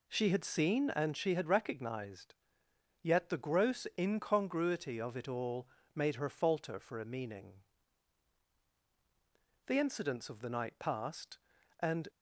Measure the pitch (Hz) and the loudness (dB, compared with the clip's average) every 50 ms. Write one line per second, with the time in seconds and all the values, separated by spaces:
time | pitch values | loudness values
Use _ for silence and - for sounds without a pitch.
0 | _ _ - - 220 196 175 185 143 - - - 151 170 214 262 285 277 - 151 | _ _ 0 2 4 4 4 4 0 0 2 2 4 4 4 4 2 2 2 2
1 | 151 156 147 - - 196 175 175 175 151 185 220 - - 254 127 123 113 113 107 | 0 0 0 0 0 0 2 2 4 4 4 4 4 0 -6 -4 -4 -4 -4 -4
2 | 101 101 95 - - _ - _ _ _ _ _ _ _ _ _ _ _ _ _ | -6 -8 -12 -16 -18 _ -20 _ _ _ _ _ _ _ _ _ _ _ _ _
3 | - 160 165 180 180 _ 175 139 - 151 156 180 208 254 247 - - - _ - | 2 4 4 4 4 _ -4 -4 -2 2 4 4 4 4 2 -2 -8 -8 _ 0
4 | 175 196 214 214 - - 208 208 202 180 175 160 165 175 175 165 - 147 120 113 | 0 0 0 -2 2 2 2 2 2 0 -2 0 0 0 0 -2 -4 -6 -4 -4
5 | 113 123 120 127 113 139 127 123 123 123 120 123 127 _ - _ _ _ _ 156 | -4 -4 -4 -6 -6 -4 -4 -2 -2 -2 -4 -4 -8 _ -20 _ _ _ _ 0
6 | 143 151 131 120 147 135 - - - 165 160 147 - - 107 98 - - - 113 | 0 0 0 0 -4 -6 -2 2 2 2 2 2 -2 -8 -10 -10 -8 -8 -8 -8
7 | 110 110 123 131 131 113 107 98 101 98 95 95 _ _ _ _ _ _ _ _ | -6 -6 -6 -6 -6 -6 -8 -10 -12 -16 -20 -20 _ _ _ _ _ _ _ _
8 | _ _ _ _ _ _ _ _ _ _ _ _ _ _ _ _ _ _ _ _ | _ _ _ _ _ _ _ _ _ _ _ _ _ _ _ _ _ _ _ _
9 | _ _ _ _ _ _ _ _ _ _ _ _ _ - 254 277 294 277 - - | _ _ _ _ _ _ _ _ _ _ _ _ _ 0 2 2 2 0 -2 -2
10 | 180 143 127 117 - - 117 107 113 120 120 120 117 - - _ - 165 131 107 | -2 -2 -2 -4 -6 -12 -12 -8 -6 -4 -2 -2 -4 -4 -6 _ -4 -2 -2 -2
11 | 113 143 160 - - _ - _ _ _ _ _ _ _ _ - - 160 165 165 | -4 -6 -8 -10 -16 _ -18 _ _ _ _ _ _ _ _ -4 -2 0 0 -2
12 | 156 - _ _ | -4 -8 _ _